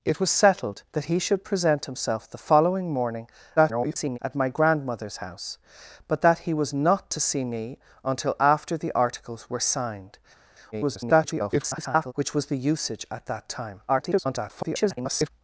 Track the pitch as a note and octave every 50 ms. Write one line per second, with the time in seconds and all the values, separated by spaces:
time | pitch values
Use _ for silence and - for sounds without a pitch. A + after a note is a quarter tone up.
0 | _ D#3+ D#3 - F#3+ F3 - - - G3+ F#3 - - G#2+ G2+ - _ _ - D3+
1 | C#3+ - E3 F3+ - - G#3 F#3+ - - G3+ F#3 F3 E3 D3+ C#3+ - - C3 -
2 | - C3 A2+ A2 - - - - - - D#3+ D3+ D#3+ F3+ F#3 F#3+ F#3 E3+ D3 B2+
3 | B2 A#2 A2+ A2+ A2+ _ _ - - - _ D#3+ D#3 D3+ A2+ A#2 B2 D3 D#3 -
4 | - C#3+ B2 A#2+ - B2+ - C#3 C3 C3 B2 - D#3 D#3+ D#3+ D3+ C3+ C3 A#2+ G#2+
5 | A2 G2+ - - F2+ F#2 F2 - - - - _ _ _ - - - - - -
6 | - - D#3+ - - E3+ E3+ - - E3+ D#3+ D3+ D3+ B2+ D3 C#3 C#3+ E3 G3 F#3+
7 | _ _ - D3+ - - - C#3+ C3 B2 A#2 A2+ A2 A#2+ C#3 _ _ _ _ _
8 | - C3 C3+ - - C#3+ - - C#3 C#3+ D#3 D3+ - - F3 D#3 - D#3+ - -
9 | B2 A#2+ - - _ - A2+ A2 - _ B2 A#2+ - - - C#3 B2 A#2 G#2+ G2
10 | F#2+ G2 - _ _ _ _ _ _ _ _ - - - - G#2+ B2+ C#3+ A#2+ -
11 | B2 A#2 E3 D#3+ D#3 - - C#3+ G#2 G2+ - C#3+ - - - - - C#3+ B2 D#3+
12 | D3+ B2+ - - C#3 - - D3 C3+ - D3 C3 B2 C#3+ D#3+ D#3 - - A#2 -
13 | - _ A2 A2+ _ - A#2+ G#2+ _ - - - A#2+ G#2+ G2 F#2+ _ - C3 C3
14 | - - F3 F#3+ - C3+ B2+ B2+ G#2+ G2+ - - - D#3+ - - - G3+ - -
15 | B2 C3 - - D#3 - _ _